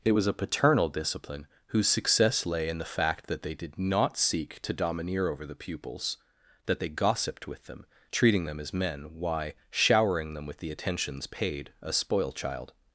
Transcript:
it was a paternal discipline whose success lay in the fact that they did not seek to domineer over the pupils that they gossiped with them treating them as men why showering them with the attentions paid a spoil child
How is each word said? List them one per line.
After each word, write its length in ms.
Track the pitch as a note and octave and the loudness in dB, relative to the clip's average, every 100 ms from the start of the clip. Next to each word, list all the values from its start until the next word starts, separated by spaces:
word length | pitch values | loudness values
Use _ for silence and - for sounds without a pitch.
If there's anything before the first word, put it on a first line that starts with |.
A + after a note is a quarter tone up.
it 100 | A2 | 4
was 160 | G#2 G2 | 4 2
a 60 | |
paternal 560 | - G2 - C#3+ D3 E2 | 0 -4 4 6 6 2
discipline 580 | D#2 D#2+ - - D2 C#2+ _ _ | 0 -4 -6 -8 -10 -12 _ _
whose 220 | A2+ G#2 | 2 2
success 580 | - - - A2+ - - | 0 2 4 4 4 -2
lay 220 | E2+ D#2+ | -2 -2
in 100 | E2 | -4
the 60 | |
fact 420 | D#2+ - D#2+ D#2+ - | -6 0 0 0 -4
that 160 | D#2+ | -4
they 100 | D#2 | -4
did 240 | D#2+ E2 E2 | -6 -8 -4
not 400 | F#2+ F#2+ B2+ - | 0 2 2 0
seek 440 | - E2 D2+ - | 0 0 -4 -8
to 120 | - | -6
domineer 560 | E2 F2 E2 E2+ F#2+ F2+ | -2 0 -2 -2 0 0
over 160 | C#2+ | -2
the 100 | D2 | -8
pupils 640 | D2 - E2 B1+ A1+ - - _ _ _ _ - | -10 -8 -8 -8 -6 -6 -8 _ _ _ _ -2
that 120 | F#2 | -2
they 100 | E2 | -2
gossiped 580 | D#2 G2+ A2+ - - - | 0 2 2 -4 -6 -12
with 180 | C2+ | -12
them 200 | - C#2 - _ _ | -12 -14 -16 _ _
treating 320 | - A#2+ G2+ | 4 6 6
them 160 | E2 D2+ | 0 -6
as 140 | D2+ | -4
men 440 | F#2 F#2 C#2+ D2 D#2+ | -2 -2 -2 -10 -4
why 360 | E2+ D#2+ D2+ - _ | -2 -2 -4 -8 _
showering 640 | - - A2 G#2+ F2 D#2 | 0 6 6 6 2 -2
them 120 | D2+ D2 | -6 -8
with 120 | D2 | -6
the 120 | D#2+ | -6
attentions 560 | D2+ - F2 - C#2 - | -4 -2 -2 -4 -6 -10
paid 460 | - G2 C#2+ C2+ _ | -4 -4 -4 -8 _
a 100 | D#2+ | -4
spoil 400 | - - G2+ D2 | -4 0 0 0
child 400 | - C#2+ C2 - _ _ | -4 -6 -6 -10 _ _